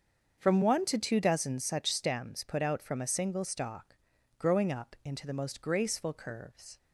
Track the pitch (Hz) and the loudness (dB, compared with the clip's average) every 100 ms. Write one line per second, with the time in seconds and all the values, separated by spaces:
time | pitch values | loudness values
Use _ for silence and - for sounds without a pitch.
0 | _ _ _ _ 190 190 202 285 381 233 | _ _ _ _ 4 6 6 4 2 -2
1 | - 220 185 165 139 127 - 156 - - | 2 4 4 2 0 -4 -2 -2 -2 -2
2 | 160 123 117 101 - 147 147 151 - 127 | -2 -2 -6 -12 -6 -2 0 -2 -4 -4
3 | 123 - 190 185 190 - 123 110 - _ | -2 -2 -2 -2 -4 -4 -6 -8 -16 _
4 | _ _ _ _ 165 190 196 127 120 - | _ _ _ _ 2 4 2 0 -6 -12
5 | 143 143 143 139 139 - 151 180 226 - | -8 -8 -4 -4 -4 -6 -2 0 0 -2
6 | 165 151 - 113 117 - - - _ | -4 -6 -10 -10 -14 -18 -20 -20 _